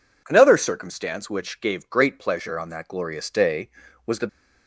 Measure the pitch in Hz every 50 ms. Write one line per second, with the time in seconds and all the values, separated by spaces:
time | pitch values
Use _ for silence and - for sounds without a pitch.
0 | _ _ _ _ _ - 147 202 269 294 214 151 - - 90 - - 90 - -
1 | 101 87 80 - - - 104 98 90 - - _ - 107 95 90 - _ - 120
2 | 135 135 - _ - 104 90 85 - 87 82 82 82 82 82 80 82 _ 98 92
3 | 87 80 80 76 - - - 107 101 82 78 78 98 _ _ - - - _ _
4 | _ - 117 - 120 104 _ _ _ _ _ _ _